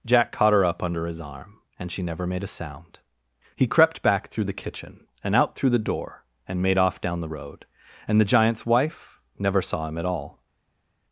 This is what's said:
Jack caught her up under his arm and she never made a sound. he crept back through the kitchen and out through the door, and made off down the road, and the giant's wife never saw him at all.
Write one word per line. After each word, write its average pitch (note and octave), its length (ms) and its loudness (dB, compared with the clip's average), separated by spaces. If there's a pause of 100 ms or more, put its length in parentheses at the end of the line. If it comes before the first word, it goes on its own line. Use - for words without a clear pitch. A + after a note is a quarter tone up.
Jack A#2+ 280 2
caught G#2+ 220 4
her G2 100 6
up E2+ 180 0
under E2+ 240 -2
his E2 140 -6
arm D2 380 -14 (200)
and F2+ 140 -8
she G2 100 -8
never E2+ 240 -4
made F2+ 180 -4
a F#2+ 40 -8
sound. D2 520 -12 (560)
he B2+ 100 4
crept - 380 2
back G2+ 240 0
through - 160 -4
the F#2+ 180 -6
kitchen - 460 -12 (160)
and G2+ 100 -2
out C3 220 2
through C3 160 0
the A2+ 160 0
door, - 360 -6 (240)
and F2+ 140 -4
made F#2+ 160 2
off F#2 240 2
down F2 200 -4
the D#2+ 80 -6
road, D2 380 -10 (400)
and G#2+ 140 4
the G#2+ 60 6
giant's A2+ 400 2
wife B2+ 560 -2 (180)
never F#2+ 220 2
saw D#2+ 260 -4
him D#2 100 -6
at E2+ 80 -4
all. E2 360 -6 (720)